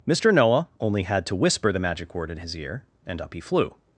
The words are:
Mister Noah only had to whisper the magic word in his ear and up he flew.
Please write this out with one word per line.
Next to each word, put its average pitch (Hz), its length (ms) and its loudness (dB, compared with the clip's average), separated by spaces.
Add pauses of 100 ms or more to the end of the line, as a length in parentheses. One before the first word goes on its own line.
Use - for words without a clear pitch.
Mister 170 260 4
Noah 139 360 4 (120)
only 104 240 0
had 95 240 0
to 104 80 -2
whisper 110 380 2
the 92 60 0
magic 87 360 -4
word 82 160 -6
in 85 80 -10
his 85 160 -12
ear 76 300 -10 (200)
and 87 160 -8
up 76 120 -12
he 85 80 -10
flew. - 340 0 (220)